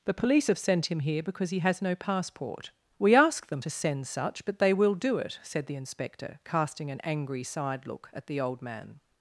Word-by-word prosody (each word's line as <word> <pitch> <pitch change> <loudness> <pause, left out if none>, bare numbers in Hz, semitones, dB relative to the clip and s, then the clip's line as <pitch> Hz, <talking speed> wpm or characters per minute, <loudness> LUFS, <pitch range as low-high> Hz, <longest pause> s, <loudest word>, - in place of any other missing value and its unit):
"The 195 - +1
police 275 +8 +4
have 210 -6 +3
sent 180 -4 +2
him 170 -3 -3
here 155 +2 -1
because 190 +1 -4
he 190 - -1
has 185 +1 +1
no 185 -2 +1
passport. 190 -1 -5 0.3
We 205 +3 +7
ask 295 +3 +7
them 145 -4 -5
to 145 - -6
send 140 -3 -2
such, - - -5
but 205 0 -5
they 195 -1 +6
will 205 +1 +4
do 240 +5 0
it," - - -6
said 150 -4 -5
the 145 - -6
inspector, 135 +2 -9
casting 155 -2 -2
an 135 - -9
angry 140 -5 -4
side 135 -1 -5
look - - -11
at 135 - -12
the 145 -2 -4
old 125 -1 -3
man. 120 +3 -11
165 Hz, 220 wpm, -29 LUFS, 140-195 Hz, 0.3 s, We